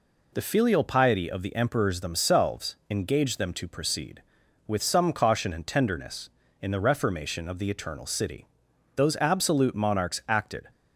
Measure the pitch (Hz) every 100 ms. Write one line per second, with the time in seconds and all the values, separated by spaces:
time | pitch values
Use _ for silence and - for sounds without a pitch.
0 | _ _ _ - - 208 240 185 123 131
1 | 131 98 85 95 92 113 120 120 101 90
2 | 90 82 - 170 85 58 - - _ 101
3 | 90 143 139 - 92 87 90 - 80 -
4 | 69 - _ _ _ _ - 107 - 180
5 | 175 143 113 110 101 82 82 143 120 82
6 | 64 - - _ _ _ 98 98 110 143
7 | 117 85 73 - 82 90 101 101 - 78
8 | - - 104 65 - _ _ _ _ -
9 | 147 151 147 190 - 147 127 104 107 101
10 | 87 - - 107 - - - _ _